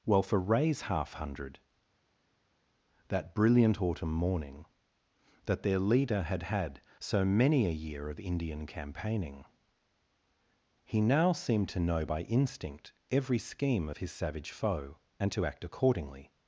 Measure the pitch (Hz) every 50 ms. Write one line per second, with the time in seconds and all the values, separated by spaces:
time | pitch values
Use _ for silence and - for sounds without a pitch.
0 | _ 113 104 98 95 - 113 95 92 98 110 123 151 160 147 - - - 98 80
1 | 73 - - - 78 73 69 71 69 67 67 - _ _ _ _ _ _ _ _
2 | _ _ _ _ _ _ _ _ _ _ _ _ _ _ _ _ _ _ _ _
3 | _ _ 98 92 76 - - 104 107 117 120 123 117 110 104 - 98 87 82 -
4 | - 80 80 82 85 92 92 85 73 69 69 71 76 _ _ _ _ _ _ _
5 | _ _ _ _ _ _ _ _ _ - 98 - - 104 95 95 95 101 123 135
6 | 139 127 110 98 87 78 95 85 80 80 104 101 87 76 71 - _ _ - _
7 | - - - 101 95 95 98 107 123 143 156 139 107 87 80 78 80 78 73 71
8 | 71 76 76 90 98 92 87 85 82 80 76 76 78 76 - 80 73 71 69 -
9 | - 107 113 107 87 71 69 69 67 - _ _ _ _ _ _ _ _ _ _
10 | _ _ _ _ _ _ _ _ _ _ _ _ _ _ _ _ _ - - 107
11 | 107 113 135 151 170 180 170 - - - 117 107 101 92 - 92 87 85 85 82
12 | 80 69 76 78 - - 110 127 139 127 - - - 76 71 73 - - _ _
13 | _ _ 127 139 131 131 127 113 - - - - 139 139 127 98 80 76 73 -
14 | 92 87 - - 87 78 76 78 76 - - - - 107 92 78 69 71 73 _
15 | _ _ _ _ 101 101 - 107 87 76 - - - 85 - - 131 131 123 95
16 | 76 69 67 67 65 - _ _ _